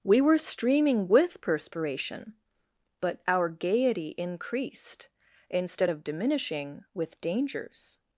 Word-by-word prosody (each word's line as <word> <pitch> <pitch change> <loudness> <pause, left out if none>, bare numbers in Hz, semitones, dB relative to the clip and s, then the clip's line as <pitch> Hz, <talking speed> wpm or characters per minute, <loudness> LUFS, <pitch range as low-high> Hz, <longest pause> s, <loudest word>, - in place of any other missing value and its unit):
We 205 +4 +7
were 315 +4 +7
streaming 270 -6 +3
with 340 - +5
perspiration, 160 - -3 0.7
but 180 -1 -2
our 180 -1 +3
gaiety 180 +1 0
increased, 180 +9 -5 0.4
instead 180 0 +1
of 160 -3 -3
diminishing, 155 - -2
with 165 -4 -6
dangers. 255 - -4
185 Hz, 105 wpm, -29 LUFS, 165-255 Hz, 0.7 s, We